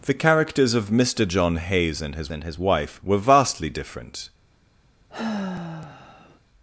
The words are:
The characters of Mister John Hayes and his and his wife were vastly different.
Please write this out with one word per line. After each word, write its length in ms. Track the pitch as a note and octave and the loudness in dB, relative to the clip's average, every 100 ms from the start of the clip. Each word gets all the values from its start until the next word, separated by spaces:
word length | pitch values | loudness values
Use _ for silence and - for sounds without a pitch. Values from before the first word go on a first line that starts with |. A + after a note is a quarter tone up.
The 120 | - | -4
characters 580 | C3+ D#3+ D#3+ D#3 - C3 | 0 4 4 2 2 2
of 180 | A#2 G2+ | 2 2
Mister 360 | A2+ B2 - G2+ | 2 2 2 0
John 300 | F#2 F2 E2 | 2 2 0
Hayes 440 | E2+ F#2 E2+ D2 | 0 0 0 -2
and 140 | D2+ | -8
his 160 | D#2 D2+ | -8 -10
and 140 | D#2+ | -10
his 160 | D#2+ D#2 | -10 -4
wife 420 | F#2+ E2 D2 - | 0 0 0 -8
were 140 | F#2 G2+ | 0 0
vastly 540 | G#2+ C#3 B2 - D#2 | 6 6 6 -2 -6
different. 580 | D2 C2+ B1+ A#1+ - - _ _ _ _ _ _ _ _ - A3+ G#3 F#3+ F3+ E3+ D#3+ D3+ D3 - - - _ _ _ | -6 -10 -14 -14 -16 -16 _ _ _ _ _ _ _ _ -8 -4 -4 -6 -6 -8 -12 -14 -18 -20 -20 -20 _ _ _